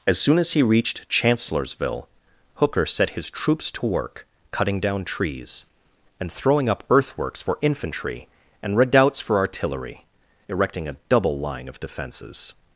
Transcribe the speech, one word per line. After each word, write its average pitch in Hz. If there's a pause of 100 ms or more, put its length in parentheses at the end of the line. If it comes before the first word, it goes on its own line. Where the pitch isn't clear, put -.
As -
soon 156
as 170
he 147
reached 113
Chancellorsville 69 (460)
Hooker 120
set -
his -
troops -
to -
work 87 (240)
cutting 98
down 98
trees - (540)
and 87
throwing 139
up 104
earthworks -
for -
infantry 78 (360)
and 101
redoubts 131
for 107
artillery, 69 (420)
erecting 92
a 73 (120)
double 92
line 67
of -
defenses. - (200)